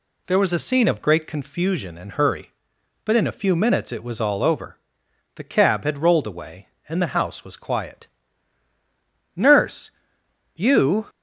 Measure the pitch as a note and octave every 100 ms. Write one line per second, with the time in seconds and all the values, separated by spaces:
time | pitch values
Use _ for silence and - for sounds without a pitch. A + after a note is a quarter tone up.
0 | _ _ - F#3+ F#3+ E3+ - B3+ G#3 A2
1 | - D#3 D#3 D3+ - F3 F#3 F3 F#2+ E2+
2 | G2 - C#3+ E2 - _ _ _ _ _
3 | - A3+ C#3+ - G3 E3 A3+ C#3 - A#2
4 | A#2+ A#2 G#2+ G2+ C3+ C#3+ F#2 - _ _
5 | _ _ _ - - - E3 G#2+ A#2 C#3
6 | E3 E3+ A2+ E2+ D#2 F2 - _ - F3+
7 | D#3+ E3+ F2+ - F#2+ - - A#2+ E2+ -
8 | - _ _ _ _ _ _ _ _ _
9 | _ _ _ - B3 C#4+ - - - _
10 | _ _ _ _ _ - G#3+ C4+ C#3 G#3
11 | G#3+ _